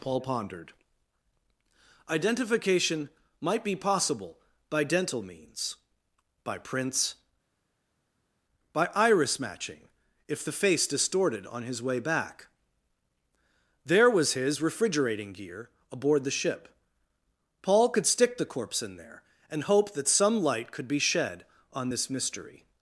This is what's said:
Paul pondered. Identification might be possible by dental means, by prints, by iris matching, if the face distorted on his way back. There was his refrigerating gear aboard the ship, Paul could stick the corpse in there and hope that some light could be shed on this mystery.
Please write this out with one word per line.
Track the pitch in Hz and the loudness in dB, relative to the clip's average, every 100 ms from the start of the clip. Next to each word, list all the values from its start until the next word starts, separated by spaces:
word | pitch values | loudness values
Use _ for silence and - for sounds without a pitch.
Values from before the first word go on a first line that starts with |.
Paul | 135 131 | -2 -4
pondered. | 131 127 101 90 80 _ _ _ _ _ _ _ _ _ _ _ _ _ - | -2 -4 -6 -12 -16 _ _ _ _ _ _ _ _ _ _ _ _ _ -4
Identification | 160 190 240 226 226 196 185 - 160 147 _ _ _ | 0 0 0 0 0 2 2 2 -2 -6 _ _ _
might | 156 220 | -2 -2
be | 208 185 | -2 -2
possible | 190 190 - 127 90 - _ _ _ | 0 0 0 -2 -6 -16 _ _ _
by | 151 | -2
dental | 147 175 180 123 | 2 0 0 -6
means, | 98 85 76 - - - _ _ _ _ _ _ | -8 -16 -18 -10 -10 -10 _ _ _ _ _ _
by | - 95 | -8 -8
prints, | - 131 131 - - - _ _ _ _ _ _ _ _ _ _ _ _ _ _ _ | -6 -4 -2 -2 -4 -6 _ _ _ _ _ _ _ _ _ _ _ _ _ _ _
by | 151 175 | 0 0
iris | 196 226 202 131 - | 4 6 6 4 0
matching, | 117 82 - - - _ _ _ - | -6 -8 -12 -12 -20 _ _ _ -10
if | 147 | -6
the | - | -6
face | - 202 156 - | 0 2 2 0
distorted | 139 - 185 180 107 92 | -2 0 2 0 0 -8
on | 120 | -10
his | 117 120 | -8 -6
way | 123 127 | -2 -2
back. | 135 160 82 - - _ _ _ _ _ _ _ _ _ _ _ _ _ - | -2 -2 -4 -12 -20 _ _ _ _ _ _ _ _ _ _ _ _ _ 2
There | 180 247 | 6 6
was | 208 139 | 6 2
his | 131 131 143 | 0 -2 0
refrigerating | 156 - 226 151 127 107 101 | -4 0 0 2 0 -2 -8
gear | 90 95 92 120 _ _ | -12 -12 -14 -16 _ _
aboard | 131 139 151 | -4 2 2
the | 135 | 0
ship, | - 180 117 - _ _ _ _ _ _ _ _ _ | -2 -4 -4 -12 _ _ _ _ _ _ _ _ _
Paul | - 208 247 | 4 4 6
could | 185 160 | 4 2
stick | - 240 240 | 4 2 2
the | |
corpse | 151 135 104 - | -6 -4 -6 -6
in | 104 | -6
there | 90 80 78 _ _ _ | -12 -18 -20 _ _ _
and | 156 | -6
hope | 143 202 208 | 2 4 4
that | 147 139 | -2 0
some | - 202 226 | 4 4 4
light | 156 113 120 | 2 0 -4
could | - 127 | -10 -4
be | 143 | -2
shed | - 175 120 90 - _ _ | 0 0 -2 -6 -18 _ _
on | 139 127 | -6 -4
this | 120 - | -4 -4
mystery. | 131 - 101 80 - _ _ | -4 -6 -8 -16 -20 _ _